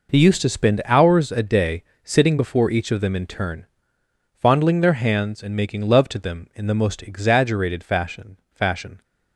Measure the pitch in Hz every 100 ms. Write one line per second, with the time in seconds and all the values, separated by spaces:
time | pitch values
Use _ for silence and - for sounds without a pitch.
0 | _ 143 170 185 131 - 113 104 - 127
1 | 170 175 143 117 107 107 82 82 _ _
2 | - - 151 147 127 127 117 113 - 107
3 | 98 95 90 - 92 80 - _ _ _
4 | _ _ _ _ 123 139 156 170 175 139
5 | 113 107 104 107 101 104 104 104 104 123
6 | 135 - 95 85 - - 104 107 107 -
7 | - 98 104 120 127 104 90 87 - 90
8 | 87 - 101 92 _ _ 98 90 - 95
9 | _ _ _